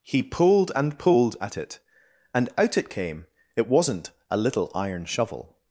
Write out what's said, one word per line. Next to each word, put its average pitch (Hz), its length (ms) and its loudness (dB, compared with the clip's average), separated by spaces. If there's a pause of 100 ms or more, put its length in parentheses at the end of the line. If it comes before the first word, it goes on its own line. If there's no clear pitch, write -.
He 131 220 0
pulled 185 520 2
and 147 220 -2
pulled 120 420 4
at - 180 -8
it, - 220 -12 (540)
and 123 240 0
out 220 200 2
it - 120 -2
came; 82 380 -8 (280)
it 117 120 0
wasn't 127 440 0 (180)
a 101 80 0
little 107 360 0
iron 92 320 -4
shovel. - 520 -6 (120)